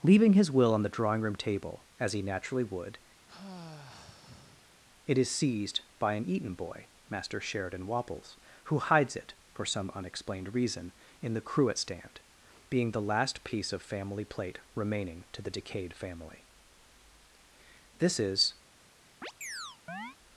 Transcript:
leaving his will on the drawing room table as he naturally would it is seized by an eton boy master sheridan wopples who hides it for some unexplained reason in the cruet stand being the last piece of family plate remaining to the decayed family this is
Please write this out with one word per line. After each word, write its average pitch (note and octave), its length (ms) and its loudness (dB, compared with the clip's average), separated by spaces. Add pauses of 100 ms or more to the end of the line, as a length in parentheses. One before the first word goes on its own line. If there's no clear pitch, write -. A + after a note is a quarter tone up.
leaving G#3 300 10
his F#3 180 8
will B2 220 8
on A2 80 4
the G#2 80 2
drawing A2 320 2
room G#2+ 140 0
table G2 500 -4 (140)
as G#2 140 0
he G#2 80 -2
naturally G2 420 -2
would G2 340 -6 (2000)
it C#3 100 4
is C3 120 4
seized A2 520 -2 (180)
by G#2 140 2
an G#2+ 120 -2
eton F3+ 280 -2
boy F2 340 -10 (220)
master G2+ 320 -6
sheridan F#2 440 -6
wopples A2+ 520 -6 (280)
who D3+ 140 0
hides D3+ 380 4
it - 160 -12 (200)
for - 120 -6
some F#2+ 280 -4
unexplained F#2+ 640 -8
reason G2+ 380 -2 (280)
in A#2 120 -2
the A2 80 0
cruet - 380 2
stand - 440 -8 (480)
being A#2+ 220 2
the G#2+ 100 -2
last G#2+ 420 0
piece G#2 300 -4
of F#2 80 -6
family G2+ 420 -6
plate - 360 -8 (160)
remaining G2+ 560 -4
to - 100 -12
the G2 80 -6
decayed F#2 460 -8
family E2 500 -12 (1500)
this F3+ 220 2
is G2 340 2 (1800)